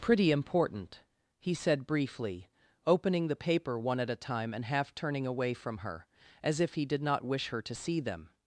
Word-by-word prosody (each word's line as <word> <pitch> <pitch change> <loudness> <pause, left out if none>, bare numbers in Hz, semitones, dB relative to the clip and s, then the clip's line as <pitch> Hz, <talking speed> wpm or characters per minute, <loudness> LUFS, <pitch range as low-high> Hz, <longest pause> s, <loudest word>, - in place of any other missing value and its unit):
"Pretty 205 -8 +7
important," 145 - +1 0.4
he 180 - -1
said 150 -5 +2
briefly, 120 -11 -2 0.4
opening 175 0 +5
the 145 - 0
paper 160 -8 0
one 125 +2 0
at 125 0 0
a 120 - 0
time 115 -3 -4
and 120 +3 -5
half 140 +2 0
turning 140 -5 -2
away 125 -1 0
from 115 -2 -7
her 85 +2 -9 0.3
as 155 +2 +1
if 170 -1 +2
he 155 -3 0
did 145 +1 0
not 140 -3 +2
wish 135 +1 -1
her 115 -2 -4
to 120 - -7
see 165 +8 -2
them. 90 - -6
135 Hz, 200 wpm, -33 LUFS, 120-155 Hz, 0.4 s, Pretty